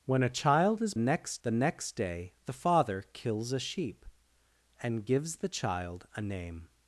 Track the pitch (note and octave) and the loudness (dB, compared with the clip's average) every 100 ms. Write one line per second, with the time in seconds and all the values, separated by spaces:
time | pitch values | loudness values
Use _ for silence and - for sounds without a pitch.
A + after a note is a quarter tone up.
0 | - C3 B2 - D3+ D3 F#3+ A3 A3+ - | 2 2 2 2 4 6 6 2 -2 2
1 | A#2+ D#3 - - B2 A2+ C#3+ - - - | 2 2 -2 -6 -2 2 2 0 -10 -4
2 | F#2+ F2 F2+ _ - - F3 E3+ C3+ F#2+ | -4 -4 -10 _ -12 -2 4 4 4 -2
3 | - - B2 G#2+ A#2 C3 B2+ - D3 - | -6 -6 -2 -2 -2 -4 -4 -6 -6 -8
4 | - - _ _ _ _ _ _ B2 A#2 | -20 -20 _ _ _ _ _ _ -4 -4
5 | G#2 C3 D#3+ - F#3+ - A#2+ F2+ F2+ F2+ | 2 0 0 -6 -6 -2 -2 -2 -4 -10
6 | - - G#2 F#2+ E2+ E2+ E2 _ | -10 -8 -4 -4 -6 -10 -14 _